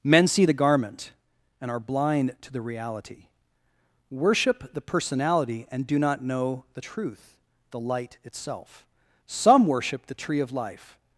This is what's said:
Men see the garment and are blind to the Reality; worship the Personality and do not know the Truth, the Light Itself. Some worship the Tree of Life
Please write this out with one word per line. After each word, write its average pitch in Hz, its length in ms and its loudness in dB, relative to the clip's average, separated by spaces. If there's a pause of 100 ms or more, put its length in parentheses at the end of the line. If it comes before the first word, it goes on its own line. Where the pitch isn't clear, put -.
Men 160 240 6
see 190 180 4
the 160 100 4
garment 139 580 0 (480)
and 127 100 -8
are 120 100 -6
blind 135 640 -2
to - 100 -20
the 127 100 -8
Reality; 113 680 -10 (800)
worship 190 640 0
the 147 80 -6
Personality 139 920 -2
and 127 160 -6
do 147 100 0
not 143 260 0
know 131 420 -4 (100)
the - 80 -12
Truth, - 560 -12 (340)
the 127 80 -12
Light 123 460 -6
Itself. - 600 -14 (400)
Some 247 400 6
worship 131 400 -2
the - 80 -12
Tree 147 260 -4
of 127 120 -4
Life 110 460 -10 (200)